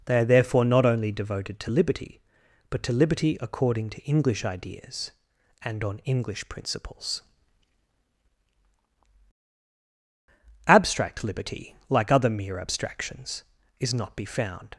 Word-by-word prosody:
They 125 Hz, -1 st, +3 dB
are 115 Hz, -, +3 dB
therefore 125 Hz, 0 st, +6 dB
not 125 Hz, +1 st, +6 dB
only 115 Hz, -3 st, +3 dB
devoted 100 Hz, -1 st, -6 dB
to 115 Hz, -, -6 dB
liberty, 115 Hz, -, 0 dB, 0.5 s
but -, -, -4 dB
to 125 Hz, -, -1 dB
liberty 155 Hz, +3 st, +2 dB
according 115 Hz, -2 st, -2 dB
to 105 Hz, -, -13 dB
English 140 Hz, -8 st, +1 dB
ideas, 90 Hz, 0 st, -7 dB, 0.5 s
and 110 Hz, -1 st, -5 dB
on 100 Hz, 0 st, -5 dB
English 125 Hz, -6 st, -3 dB
principles. -, -, -6 dB, 3.5 s
Abstract -, -, +6 dB
liberty, -, -, -8 dB
like 125 Hz, -4 st, +2 dB
other 130 Hz, -3 st, +6 dB
mere 95 Hz, -4 st, -6 dB
abstractions, -, -, -6 dB, 0.4 s
is 130 Hz, -1 st, 0 dB
not 110 Hz, -7 st, -4 dB
be -, -, -8 dB
found. -, -, -5 dB
120 Hz, 120 wpm, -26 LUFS, 105-130 Hz, 3.5 s, therefore